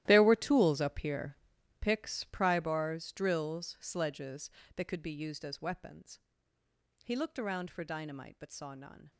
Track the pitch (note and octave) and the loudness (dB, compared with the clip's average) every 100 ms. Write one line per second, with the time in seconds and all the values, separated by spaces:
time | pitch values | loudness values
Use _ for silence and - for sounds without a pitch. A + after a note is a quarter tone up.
0 | - G#3 G#3+ A3+ - C#4 E3+ C#3+ C#3+ - | 10 10 10 6 4 6 6 4 -2 -2
1 | D3+ C#3 C#3+ - _ _ _ _ - G#3+ | -4 -4 -6 -12 _ _ _ _ 0 0
2 | - - - - F#3 F3 E3 D#3 D#3 D#3+ | -2 -10 -10 0 2 2 0 0 -2 -4
3 | - - F#3+ E3+ D#3 E3 E3 - - F3+ | -10 -2 0 0 -2 -6 -8 -12 -8 -2
4 | D#3 C#3+ C#3 C#3 - - - - F3+ G3 | -2 -2 -10 -10 -14 -18 -12 -8 -6 -6
5 | D#3 D3 D#3 D3 D3 C#3+ D#3+ F3+ - D#3 | -6 -6 -8 -6 -10 -6 -6 -6 -10 -16
6 | - - _ _ _ _ _ _ _ _ | -20 -20 _ _ _ _ _ _ _ _
7 | - B3 D#4+ - G#3 F#3 F3+ - D#3+ D#3 | -6 -4 -4 -4 -4 -4 -6 -8 -6 -6
8 | D3+ C#3 A#2+ - - - C#3+ C3+ C#3 - | -6 -10 -14 -16 -16 -12 -12 -14 -16 -20
9 | D3 | -20